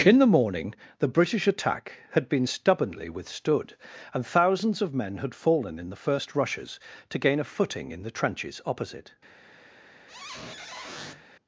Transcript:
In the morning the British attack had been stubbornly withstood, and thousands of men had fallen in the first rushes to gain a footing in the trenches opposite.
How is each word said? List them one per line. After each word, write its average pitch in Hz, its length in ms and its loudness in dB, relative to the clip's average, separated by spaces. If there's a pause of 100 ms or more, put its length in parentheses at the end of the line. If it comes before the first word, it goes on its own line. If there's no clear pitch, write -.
In 208 140 10
the 269 80 8
morning 110 480 4 (240)
the 147 100 0
British 175 400 2
attack - 460 -2 (200)
had 156 140 2
been 127 200 2
stubbornly 98 640 0
withstood, - 680 -4 (380)
and 127 120 -4
thousands 185 560 2
of 170 120 -2
men 101 240 -4
had 127 180 -6
fallen 123 420 0
in 87 120 -8
the 98 140 -12
first 143 340 -2
rushes - 420 -4 (300)
to 143 100 -6
gain 143 220 2
a 139 40 -4
footing - 460 -4
in 110 120 -12
the 110 80 -8
trenches - 540 -4
opposite. - 500 -8 (2250)